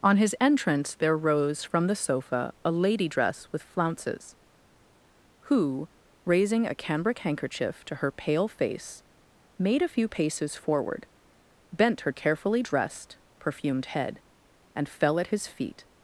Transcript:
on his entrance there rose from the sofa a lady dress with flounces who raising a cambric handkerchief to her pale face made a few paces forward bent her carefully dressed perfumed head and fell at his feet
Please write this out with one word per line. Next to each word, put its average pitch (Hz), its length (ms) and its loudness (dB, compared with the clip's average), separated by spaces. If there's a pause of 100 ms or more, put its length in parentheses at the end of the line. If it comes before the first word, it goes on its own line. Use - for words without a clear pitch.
on 202 140 6
his 208 240 4
entrance 214 540 2
there 156 220 2
rose 151 460 2
from 170 220 0
the 196 100 0
sofa 127 580 -2 (120)
a 165 60 2
lady 190 360 0
dress 120 440 -2
with 160 100 -4
flounces - 720 -4 (1040)
who 156 480 0 (360)
raising 202 400 4
a - 80 -4
cambric 165 460 -2
handkerchief - 640 -4
to 151 100 -8
her 139 160 -2
pale 156 360 -2
face - 560 -6 (540)
made 220 240 2
a 349 80 0
few 226 180 0
paces 151 480 -2
forward - 500 -2 (680)
bent 220 280 2
her 139 120 -2
carefully 196 500 0
dressed - 600 -4 (200)
perfumed 139 480 -4
head - 340 -6 (540)
and 143 140 -4
fell 160 320 2
at - 80 -4
his 214 180 -4
feet - 400 -10 (160)